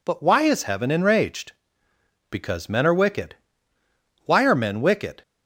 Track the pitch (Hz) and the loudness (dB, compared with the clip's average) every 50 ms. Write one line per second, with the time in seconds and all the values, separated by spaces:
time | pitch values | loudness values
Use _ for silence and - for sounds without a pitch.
0 | _ - 160 - 147 165 208 269 311 311 285 - - - 98 98 120 127 151 170 | _ -4 -6 -2 2 2 2 4 4 2 0 0 -2 -6 -4 -2 -2 -2 -2 0
1 | 185 202 220 214 131 85 - - - - _ _ _ _ _ _ _ _ _ _ | 2 2 2 2 0 -2 -6 -12 -16 -16 _ _ _ _ _ _ _ _ _ _
2 | _ _ _ _ _ _ - 101 - - 92 85 - - 104 117 139 165 175 180 | _ _ _ _ _ _ -10 -8 -6 -6 -6 -6 -6 -4 -2 0 2 2 2 2
3 | 196 202 202 - 87 - - _ _ _ _ _ _ _ _ _ _ _ _ _ | 0 0 -2 -4 -10 -10 -16 _ _ _ _ _ _ _ _ _ _ _ _ _
4 | _ _ _ _ _ - 165 202 262 277 208 131 113 104 101 107 123 175 208 202 | _ _ _ _ _ 2 2 4 4 4 2 2 0 -2 -2 0 2 0 0 0
5 | - 82 - - _ _ _ _ _ | -4 -12 -12 -14 _ _ _ _ _